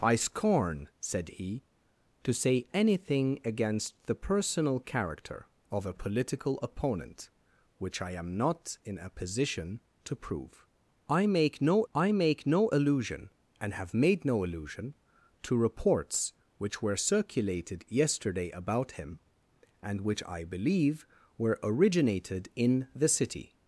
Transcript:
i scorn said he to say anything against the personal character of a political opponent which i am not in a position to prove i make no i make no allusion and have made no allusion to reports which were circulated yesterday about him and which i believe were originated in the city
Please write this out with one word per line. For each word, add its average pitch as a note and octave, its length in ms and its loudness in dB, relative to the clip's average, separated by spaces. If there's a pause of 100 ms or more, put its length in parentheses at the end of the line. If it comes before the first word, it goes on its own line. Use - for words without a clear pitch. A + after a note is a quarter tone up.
i A#2 120 6
scorn G#2 720 0 (100)
said F2+ 300 -4
he G2 340 -6 (600)
to B2+ 100 0
say B2+ 400 2
anything D3 720 2
against A2 640 -2
the A#2 80 0
personal D#3+ 640 0
character - 680 -6 (240)
of G2 160 -2
a F#2 80 -4
political B2+ 680 -2
opponent - 680 -4 (480)
which - 240 -6
i F2+ 120 -6
am F2 220 -6
not D3 480 -2
in G2 140 -8
a F2 140 -12
position G2 680 -4 (260)
to D3+ 100 -4
prove - 500 -8 (420)
i F3+ 200 2
make E3 340 2
no F#3 320 4
i F3+ 200 2
make E3 340 2
no E3+ 260 4
allusion C#3+ 600 0 (280)
and G#2 140 -4
have F#2+ 220 -6
made E3 280 4
no A#2 220 0
allusion F2 480 -8 (480)
to B2+ 160 0
reports - 760 0 (260)
which G#2 240 -4
were G2+ 140 0
circulated G2 880 -2
yesterday G2+ 640 -2
about G#2+ 400 -4
him D#2 300 -12 (600)
and G2+ 200 -6
which G#2 220 -2
i E2+ 200 -8
believe C#3+ 640 0 (280)
were A2+ 280 0
originated A2 920 2
in B2+ 380 2
the C#3 140 2
city - 480 -2 (120)